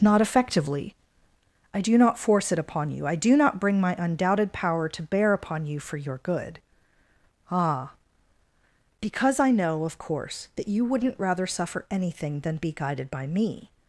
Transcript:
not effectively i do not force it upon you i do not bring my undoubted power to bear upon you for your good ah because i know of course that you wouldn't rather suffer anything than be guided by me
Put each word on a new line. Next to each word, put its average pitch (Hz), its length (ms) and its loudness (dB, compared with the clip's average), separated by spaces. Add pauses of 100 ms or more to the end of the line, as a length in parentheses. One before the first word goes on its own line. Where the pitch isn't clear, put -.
not 208 180 6
effectively 180 760 0 (800)
i 202 80 -2
do 220 160 4
not 240 200 6
force 208 320 2
it 170 80 2
upon 151 320 -4
you 131 160 -6
i 151 100 0
do 233 200 4
not 285 240 4
bring 196 200 2
my 180 180 2
undoubted 185 540 0
power 165 360 -2
to 160 140 -8
bear 202 320 2
upon 156 320 -4
you 147 120 -6
for 147 200 -8
your 139 200 -8
good 165 420 -6 (920)
ah 160 420 -2 (1080)
because 254 380 0
i 269 120 4
know 165 340 2
of 160 140 -6
course - 580 -8
that - 120 -6
you 214 160 0
wouldn't 247 360 -2
rather 185 260 0
suffer - 440 -6
anything 165 500 -4
than 160 160 -4
be 160 160 -4
guided 135 380 -6
by 131 160 -6
me 170 440 -4 (180)